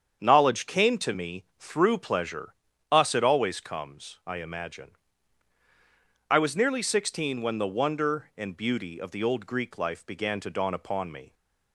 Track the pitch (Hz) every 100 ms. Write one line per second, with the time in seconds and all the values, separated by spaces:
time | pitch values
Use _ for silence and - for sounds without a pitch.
0 | _ _ 110 143 143 117 - 185 226 240
1 | - 98 87 90 _ _ - 151 196 226
2 | - 95 85 80 - _ _ _ _ 156
3 | 147 127 117 143 101 85 - 85 73 71
4 | - - - 90 82 85 85 - 65 _
5 | _ _ _ _ _ _ _ _ _ _
6 | _ _ _ 147 151 147 262 262 202 214
7 | - - 147 127 117 110 101 101 143 151
8 | 151 151 - - 101 87 113 120 92 85
9 | 92 101 113 127 - 123 120 - 85 82
10 | - 95 104 101 101 90 95 87 - 98
11 | 90 71 - _ _ _ _